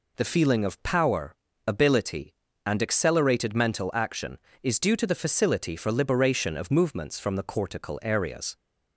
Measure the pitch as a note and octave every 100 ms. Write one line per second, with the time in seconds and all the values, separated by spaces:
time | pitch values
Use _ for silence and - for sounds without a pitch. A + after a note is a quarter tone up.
0 | _ - A2+ F3 D3 A#2 G2+ - - F#3
1 | D3 F#2 C#2+ _ _ _ - G#2 D3 B2+
2 | - D#2 - _ _ _ G2+ G#2 A2+ -
3 | E3 E3 C#3 B2 A2+ A2 A#2 G#2+ F#2 A#2
4 | A2 - B1+ C2 _ _ C3+ A2+ F#3+ A3+
5 | G#3 E3+ D#3+ - G3+ G#2 - E2 A2 A#2
6 | C#3 B2+ C3 B2+ - D2+ F2 D3 F3 F2+
7 | D2 - G#2 F#2+ - - G2 F2+ - D2
8 | A2 G#2+ E2 A#1+ - - _ _ _